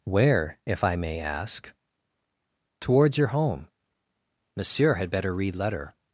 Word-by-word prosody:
"Where, 100 - +2
if - - -4
I 95 -4 +3
may 80 -2 -5
ask?"" 75 -2 -5 1.1
Towards 140 +3 +4
your 145 -1 +4
home. 150 +1 -2 0.9
Monsieur 150 0 +2
had 95 -5 -5
better 95 -1 -2
read 95 -1 -3
letter." 100 +2 -5
100 Hz, 125 wpm, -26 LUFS, 90-140 Hz, 1.1 s, Towards